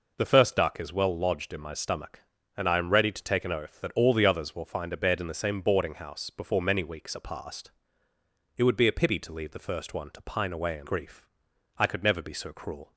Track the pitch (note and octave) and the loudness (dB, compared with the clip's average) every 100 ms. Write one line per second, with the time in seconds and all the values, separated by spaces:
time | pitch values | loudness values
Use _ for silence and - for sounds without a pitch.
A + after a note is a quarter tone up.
0 | _ - A2+ C3+ A#2+ - E2 - D#2+ F2+ | _ -6 6 8 8 4 0 0 -6 0
1 | F#2+ E2+ F2+ D#2+ - D#2 D2+ D2+ - E2+ | 0 2 0 -2 -6 -10 -10 -8 -4 -4
2 | - - _ _ _ - F#2 F2 F2 G#2 | -6 -18 _ _ _ -2 2 2 4 4
3 | G#2+ - - F#2+ F2+ D#2+ D2+ - F#2 - | 4 -2 -2 -2 0 -6 -6 -10 -4 4
4 | B2 A2+ G2+ E2 D2+ - D#2+ - F2 E2+ | 4 6 4 4 -4 -10 -8 -6 -6 -2
5 | F#2 F2 E2+ - G#2 G2+ F#2 G2 E2 D2 | 0 0 -2 -4 -4 0 2 2 2 -8
6 | D2+ D2 - - F2 G2 F2+ G2 D#2+ D#2 | -12 -12 -12 -12 -2 0 2 0 -2 -10
7 | - - - - - - - _ _ _ | -12 -12 -10 -10 -10 -14 -18 _ _ _
8 | _ _ _ _ _ - B2 G#2 A#2 - | _ _ _ _ _ 2 2 6 2 4
9 | E3 F2+ - D#2+ D#2 - - F2 - E2+ | 0 0 -6 -8 -8 -8 -6 -6 -4 -8
10 | D2 - - A2 G2 E2 E2+ D#2 C#2 F2+ | -8 -12 -6 -4 -4 -2 -4 -4 -4 -4
11 | C#2 - _ _ _ _ _ - G#2+ F#2 | -6 -20 _ _ _ _ _ -2 -2 2
12 | G#2 F2 D#2 D2 D#2 - - C#2+ D2+ | 0 0 -4 -10 -12 -10 -10 -10 -12